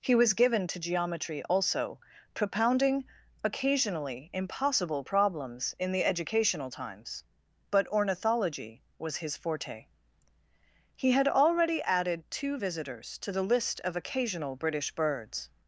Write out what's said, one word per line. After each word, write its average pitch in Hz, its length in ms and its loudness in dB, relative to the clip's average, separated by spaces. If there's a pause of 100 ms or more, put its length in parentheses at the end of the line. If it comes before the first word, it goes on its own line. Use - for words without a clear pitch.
He 254 120 6
was 233 180 6
given 233 360 4
to 185 100 -6
geometry 170 640 -2
also, 165 560 0 (340)
propounding 254 720 2 (380)
occasionally 175 880 -2
impossible 185 720 -2
problems 156 720 0
in 185 140 -2
the 185 120 0
Educational 170 680 0
Times, 113 520 -10 (460)
but 196 200 4
ornithology 196 920 0 (160)
was 160 200 -6
his 156 200 -6
forte. 151 480 -6 (1080)
He 262 160 2
had 254 160 4
already 330 560 4
added 180 480 0
two 277 260 -4
visitors 160 640 -6
to - 140 -6
the 190 100 0
list 226 380 0
of 175 160 -4
occasional 175 580 -2
British 147 400 -2
birds. 143 540 -2 (180)